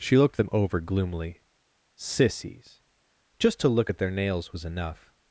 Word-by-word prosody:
She 130 - +5
looked 140 -3 +5
them 110 -3 +2
over 100 -4 +1
gloomily. 85 -1 -4 0.5
Sissies. - - -1 0.6
Just 230 0 +3
to 145 - +5
look 115 -3 +2
at - - -2
their 95 -1 -1
nails 95 -3 -2
was 90 -3 -9
enough. 85 -1 -8
95 Hz, 160 wpm, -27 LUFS, 85-110 Hz, 0.6 s, She